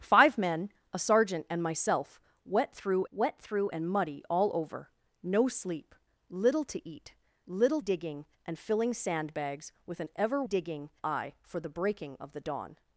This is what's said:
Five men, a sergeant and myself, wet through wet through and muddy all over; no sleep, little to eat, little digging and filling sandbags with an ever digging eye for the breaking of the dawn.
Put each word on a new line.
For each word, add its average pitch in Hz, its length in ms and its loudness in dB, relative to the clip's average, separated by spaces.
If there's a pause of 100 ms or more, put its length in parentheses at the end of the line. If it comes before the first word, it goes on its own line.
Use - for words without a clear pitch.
Five 254 340 8
men, 180 340 0 (220)
a 185 80 -6
sergeant 214 480 4
and 170 140 -2
myself, 165 580 -2 (240)
wet 208 300 0
through 190 380 0
wet - 280 0
through 202 340 -2
and 165 180 -4
muddy 165 400 -2
all 185 240 4
over; 147 380 -6 (280)
no 208 280 2
sleep, - 440 -8 (380)
little 240 320 2
to - 260 -10
eat, - 260 -18 (340)
little 240 320 2
digging 165 480 -6 (180)
and 165 140 -8
filling 226 340 -2
sandbags 156 800 -6 (140)
with 170 140 -10
an 160 160 -6
ever 254 280 0
digging 170 480 -4 (140)
eye 143 380 -2
for - 180 -8
the 156 100 -8
breaking 170 500 -4
of 143 140 -14
the 147 80 -8
dawn. 135 360 -6 (180)